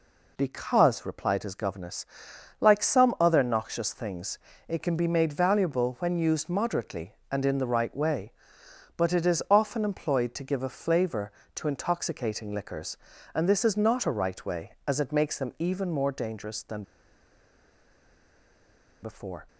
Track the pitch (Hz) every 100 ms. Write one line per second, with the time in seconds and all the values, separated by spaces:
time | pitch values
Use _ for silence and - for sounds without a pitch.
0 | _ _ _ - 135 - - 240 151 113
1 | 95 - 110 98 104 92 101 95 87 -
2 | - - - - - _ 214 208 - 262
3 | 254 - 170 160 123 113 - - 113 -
4 | 110 90 90 - - - - 165 - 165
5 | 170 170 160 147 180 208 180 127 123 123
6 | 175 175 165 160 - 180 226 135 - 87
7 | 85 - _ 139 135 135 123 120 117 -
8 | 156 131 104 _ - - - - - -
9 | 165 175 170 170 - 208 214 220 208 190
10 | - 135 120 - 135 135 131 - - 170
11 | 185 110 104 _ _ - 151 139 - 175
12 | - - 117 107 107 104 - 85 - -
13 | - - - - 175 202 226 202 214 247
14 | 165 110 95 - 101 85 90 - - 135
15 | 139 147 151 - 127 - 170 185 185 151
16 | 139 135 113 110 107 - - 107 101 _
17 | _ _ _ _ _ _ _ _ _ _
18 | _ _ _ _ _ _ _ _ _ _
19 | 110 - 98 85 -